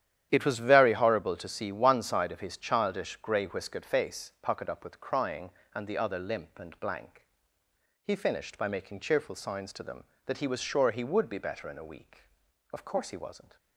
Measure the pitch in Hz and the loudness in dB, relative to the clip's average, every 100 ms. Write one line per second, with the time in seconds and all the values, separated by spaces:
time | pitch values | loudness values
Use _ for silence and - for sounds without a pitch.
0 | _ _ _ 135 147 117 117 139 127 107 | _ _ _ 2 2 0 8 10 10 8
1 | 117 110 95 85 98 - 104 101 127 127 | 4 4 0 -4 -6 -6 -6 4 6 6
2 | 104 101 87 85 95 - - 120 104 95 | 2 0 0 -4 -10 -10 -2 0 2 -2
3 | 82 - - 107 98 98 - 92 - 135 | -8 -10 -2 0 0 -6 -8 -12 -2 0
4 | 98 - - _ - 110 92 82 107 - | 0 -8 -16 _ -4 -4 -4 -8 -12 -16
5 | - 135 107 80 90 _ _ 104 104 104 | -4 -2 -2 -6 -10 _ _ -10 -6 -4
6 | 107 92 92 107 78 - 87 - 101 80 | -2 -4 -4 -6 -8 -16 -16 -8 -6 -6
7 | 57 - _ _ _ _ _ _ _ _ | -10 -20 _ _ _ _ _ _ _ _
8 | - 202 196 95 - - 104 101 - 98 | -6 0 0 -2 -8 -6 -4 -4 -6 -12
9 | - 151 - 95 - 98 98 - 95 - | 0 0 0 -10 -6 -6 -8 -12 -10 -12
10 | - _ - 131 139 123 - 147 127 117 | -16 _ -8 -4 -4 -4 -2 2 2 2
11 | 123 202 147 98 82 - 78 71 80 71 | -2 -2 -2 -6 -6 -8 -12 -12 -14 -16
12 | - - _ _ _ _ _ - - 190 | -18 -20 _ _ _ _ _ -14 -4 -6
13 | - 92 - - - _ _ | -4 -10 -12 -14 -20 _ _